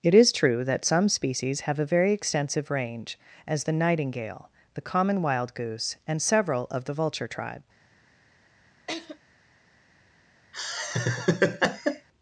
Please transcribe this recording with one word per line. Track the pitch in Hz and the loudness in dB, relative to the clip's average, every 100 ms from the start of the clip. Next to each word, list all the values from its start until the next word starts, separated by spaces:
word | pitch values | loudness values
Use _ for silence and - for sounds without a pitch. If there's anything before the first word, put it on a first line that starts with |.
It | 170 | 8
is | 196 240 | 8 8
true | - 139 117 | 4 2 2
that | 127 131 | 0 0
some | - 160 202 | 2 2 4
species | - 139 127 131 139 | 2 -2 -2 -4 -4
have | - 147 | -4 -2
a | |
very | 147 175 190 | 2 2 2
extensive | 208 - 151 143 151 143 | 0 -2 -2 0 -4 -2
range, | 139 120 117 110 - - - | -4 -4 -8 -12 -14 -18 -18
as | - 151 | -6 -4
the | - | 0
nightingale, | 160 170 165 139 123 107 92 - _ _ | 0 2 0 -2 -4 -8 -10 -18 _ _
the | - | -12
common | - 185 196 196 | -2 0 2 2
wild | 160 127 123 | 0 0 -2
goose, | - 117 113 - - - | -6 -8 -6 -8 -8 -4
and | 156 | -2
several | - 220 180 127 123 | 2 2 2 -2 -2
of | 127 | -6
the | 131 | -4
vulture | 143 160 - 120 | -2 -2 -2 -8
tribe. | - 117 117 - _ _ _ _ _ _ _ _ _ _ _ - 330 - 302 _ _ _ _ _ _ _ _ _ _ _ _ _ - - - - 120 123 - - 165 190 - - - 294 285 _ _ | -8 -10 -10 -18 _ _ _ _ _ _ _ _ _ _ _ -12 -10 -12 -20 _ _ _ _ _ _ _ _ _ _ _ _ _ -12 -10 -8 -4 -2 -2 0 0 2 2 2 -2 0 -4 -4 _ _